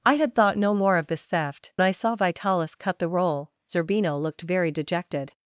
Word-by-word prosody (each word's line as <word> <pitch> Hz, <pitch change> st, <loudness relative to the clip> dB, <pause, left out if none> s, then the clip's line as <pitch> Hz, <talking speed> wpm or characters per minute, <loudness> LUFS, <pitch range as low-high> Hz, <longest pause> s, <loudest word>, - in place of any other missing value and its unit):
I 260 Hz, +4 st, +6 dB
had 300 Hz, -4 st, +1 dB
thought 210 Hz, -3 st, +5 dB
no 205 Hz, 0 st, +3 dB
more 195 Hz, -2 st, +4 dB
of 165 Hz, -3 st, -1 dB
this 165 Hz, -1 st, -3 dB
theft, 150 Hz, -5 st, -3 dB
I 185 Hz, 0 st, +6 dB
saw 225 Hz, +5 st, 0 dB
Vitalis 185 Hz, -4 st, 0 dB
cut 185 Hz, -2 st, -4 dB
the 170 Hz, -, -1 dB
roll; 165 Hz, -5 st, -1 dB, 0.2 s
Zerbino 175 Hz, -2 st, 0 dB
looked 155 Hz, +2 st, -5 dB
very 180 Hz, -1 st, +1 dB
dejected. 155 Hz, -2 st, -4 dB
180 Hz, 195 wpm, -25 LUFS, 160-195 Hz, 0.2 s, I